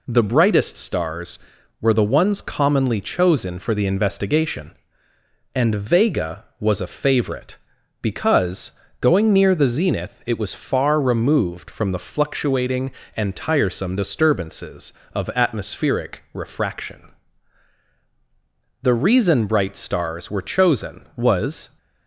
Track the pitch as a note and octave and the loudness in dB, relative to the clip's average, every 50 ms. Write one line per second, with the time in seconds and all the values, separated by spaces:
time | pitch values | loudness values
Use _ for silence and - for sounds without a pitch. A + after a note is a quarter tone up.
0 | _ - A#2 A#2+ G#2+ G2+ A2+ C#3+ F3 G#3+ F#3+ D3+ A#2+ - - - - - - F#2 | _ 0 0 2 2 4 4 4 4 4 4 2 0 0 -4 -4 -4 -2 -2 -2
1 | E2+ D#2+ D#2+ E2+ F2 - - - - - _ _ _ _ _ _ - A2+ G#2 A2 | -2 -2 -4 -6 -6 -8 -8 -10 -12 -20 _ _ _ _ _ _ 0 2 4 4
2 | G#2 G#2 A#2+ D#3 F#3 G#3 G#3 G3+ - - - - C#3+ C#3+ D3 C#3 C3+ B2+ A#2 G#2 | 2 4 4 2 4 2 0 -2 -4 -6 -2 0 2 2 4 2 2 2 0 -2
3 | - - - - F3+ F#3 E3 A#2+ - F#2 F2+ G2 - - A2 G#2 G2+ F#2+ G2 F#2+ | -4 -6 -2 2 4 4 4 2 0 -4 -6 -6 -2 -2 0 0 0 0 2 0
4 | G#2+ G2 - - G#2 G2 C#3+ D#3 D#3+ - - - D2 D2+ - _ _ _ _ _ | 0 0 0 -2 -2 0 0 0 0 -2 -6 -10 -12 -16 -20 _ _ _ _ _
5 | _ _ _ _ _ _ _ _ _ _ _ C3 A#2+ A2+ G#2 G#2 G2+ A2 E3 F3+ | _ _ _ _ _ _ _ _ _ _ _ 0 0 0 0 -2 0 2 2 4
6 | A3 A3+ C#3+ G2+ D#2+ D#2+ E2 - - _ _ _ G2 G#2+ G#2 - F#2+ - - - | 4 2 0 -2 -4 -4 -8 -12 -14 _ _ _ 0 0 0 0 -2 -8 -8 -2
7 | - C#3 C3+ B2 G2+ - D#2 B1 - - - _ _ _ _ _ _ _ _ _ | 0 2 2 2 0 -2 -8 -10 -10 -18 -20 _ _ _ _ _ _ _ _ _
8 | - A2 - - - A3 G#3 B2 F#2 F2 F2+ - - - _ _ _ _ _ _ | -6 -4 -4 -2 0 2 4 4 2 0 -4 -4 -6 -8 _ _ _ _ _ _
9 | - B2 D#3+ G3+ A3 A3 G3+ F#3+ G3 F#3+ F#3 D#3 D3 B2 A#2 C3+ F#3 F#3 A#2+ E2+ | 2 4 4 4 4 4 4 4 4 4 4 4 2 0 2 0 0 0 0 -2
10 | F2 - - _ - - A#2+ G#2 A2 - - - - - - C3 C3+ D3 D3+ D3+ | -4 -8 -12 _ -4 -4 -2 -2 -2 -6 -6 -10 -6 -2 -2 0 2 2 0 2
11 | C#3 C3 A#2+ A#2 A#2 C3+ D#3 C#3+ G2+ F2 F2 F2 - - - - A2 G2 F#2 F2+ | 2 2 2 2 2 2 2 2 2 0 -4 -10 -16 -20 -6 -4 -2 -2 -2 -4
12 | - - - D3 D3 - - - - C#3+ C3+ C3 B2+ B2 B2+ B2+ C3 C3 - - | -6 -8 -2 -2 -2 -2 -2 -4 -2 0 0 0 0 -2 -2 -4 -4 -6 -8 -14
13 | - - _ - G#2+ G2 F#2+ - - - D#3+ D3 A2 F#2 - - F#2+ F2+ F#2 G2 | -20 -12 _ -4 -4 -4 -4 -4 -4 0 0 2 2 0 -2 -4 -4 -2 -2 -2
14 | G2 - - - D#3+ D#3 C#3 F#2+ E2+ D#2+ - - E2+ D2+ C#2+ C#2+ - - - - | -2 -4 0 2 2 2 2 0 -4 -8 -8 -8 -8 -10 -10 -8 -8 -8 -8 -12
15 | - _ _ G#2 F#2 - - B2 A#2+ - - G#2+ F#2+ - - - D#3 D3 A#2+ F2+ | -20 _ _ -4 -4 -2 0 0 0 0 -2 -4 -4 -6 -4 -2 0 0 0 -2
16 | D#2+ - - - _ _ _ F#2+ E2 - - - G#2+ G2 - - - - - - | -4 -8 -14 -20 _ _ _ -10 -10 -10 -4 -4 -4 -4 -4 -10 -12 -12 -14 -16
17 | - - _ _ _ _ _ _ _ _ _ _ _ _ _ _ _ _ _ _ | -20 -20 _ _ _ _ _ _ _ _ _ _ _ _ _ _ _ _ _ _
18 | _ _ _ _ _ _ _ _ _ _ _ _ _ _ _ _ - B2+ B2 A#2 | _ _ _ _ _ _ _ _ _ _ _ _ _ _ _ _ 0 2 2 4
19 | B2+ G3 A#3+ C4 G#3+ F3 D#3 B2 A2 G2 A2 G#2 G2 G2 - - - - G2+ F2 | 4 4 4 4 4 4 4 2 2 2 2 0 0 0 -4 -8 -6 -4 -2 -2
20 | F2 E2 E2 E2+ - - G#2 G2 - - - - F#3+ F3+ C#3+ - - D#2+ D2+ - | -2 -4 -6 -8 -8 -6 -6 -6 -4 -2 2 4 4 4 4 0 -2 -10 -12 -16
21 | - _ _ - A#2 B2 G2+ F2+ G2 C3+ D#3 - - - _ _ _ _ _ _ | -20 _ _ 0 2 2 2 2 0 -4 -4 -6 -10 -10 _ _ _ _ _ _
22 | _ | _